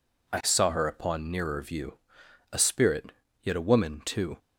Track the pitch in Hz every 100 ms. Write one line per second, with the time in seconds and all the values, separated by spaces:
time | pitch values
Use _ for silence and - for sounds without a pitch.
0 | _ _ _ 95 - - 92 82 78 -
1 | 90 80 80 90 82 73 73 80 65 -
2 | _ - - - _ - - - 113 -
3 | - _ _ _ 98 87 85 117 82 71
4 | - - 87 85 _